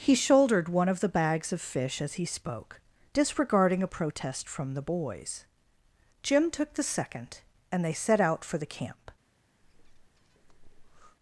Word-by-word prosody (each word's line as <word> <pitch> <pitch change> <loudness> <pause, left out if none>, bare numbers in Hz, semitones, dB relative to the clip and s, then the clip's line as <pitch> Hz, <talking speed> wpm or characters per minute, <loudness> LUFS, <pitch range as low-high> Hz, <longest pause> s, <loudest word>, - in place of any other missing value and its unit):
He 275 - +7
shouldered 255 - +6
one 180 +1 +2
of 190 -1 0
the 200 -3 -1
bags 160 +1 +1
of 175 - -4
fish 130 -3 -4
as 145 -1 -5
he 175 - -4
spoke, - - -8 0.3
disregarding 205 -11 +3
a - - 0
protest 150 -6 -5
from 135 -4 -7
the 140 - -5
boys. 165 +3 -6 0.8
Jim 295 +4 +4
took 300 -1 -4
the 295 -2 -1
second, 125 - -5 0.3
and 180 -1 0
they 165 - -1
set 215 +7 +3
out 160 -5 +2
for 170 - -4
the 150 - -9
camp. - - -11
180 Hz, 150 wpm, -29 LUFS, 160-240 Hz, 0.8 s, He